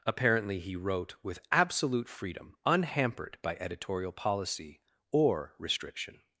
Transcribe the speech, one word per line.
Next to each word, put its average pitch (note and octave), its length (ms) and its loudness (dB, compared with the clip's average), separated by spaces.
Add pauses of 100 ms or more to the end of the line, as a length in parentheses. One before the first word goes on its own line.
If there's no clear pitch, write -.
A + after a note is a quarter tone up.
Apparently A2 540 2
he F#2 160 -6
wrote F2+ 460 -2
with F#2 300 -8
absolute C#3+ 580 2
freedom, - 560 -8
unhampered C#3+ 760 2
by E2+ 160 -2
editorial F2+ 540 -4
policy F2+ 680 -4 (300)
or G#2 480 4
restriction. - 640 -6 (200)